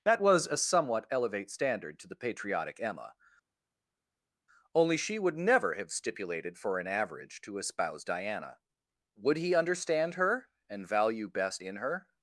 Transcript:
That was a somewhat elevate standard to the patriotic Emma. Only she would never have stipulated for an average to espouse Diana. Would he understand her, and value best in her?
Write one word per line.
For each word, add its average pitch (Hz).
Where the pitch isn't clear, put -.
That 220
was 190
a 147
somewhat 135
elevate 104
standard 95
to -
the 92
patriotic 101
Emma. 85
Only 165
she 214
would 180
never 185
have 190
stipulated 87
for 95
an 90
average 101
to 101
espouse 78
Diana. 90
Would 131
he 175
understand 165
her, 196
and 101
value 107
best 95
in 95
her? 143